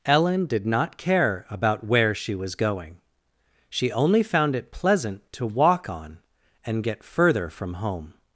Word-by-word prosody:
Ellen 175 +6 +4
did 110 -7 -2
not 115 +1 0
care 175 - +1
about 105 +1 -1
where 110 -1 +4
she 105 - -5
was 95 -1 -6
going; 90 -6 -3 0.7
she 125 -1 -1
only 195 +11 +4
found 155 -9 +1
it 120 - -7
pleasant 175 - 0
to 125 - -5
walk 155 +11 +3
on, 80 0 -11 0.5
and 110 -1 -3
get 110 -2 -5
further 170 - +2
from 90 +2 -9
home. 90 -6 -7
110 Hz, 160 wpm, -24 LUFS, 95-155 Hz, 0.7 s, Ellen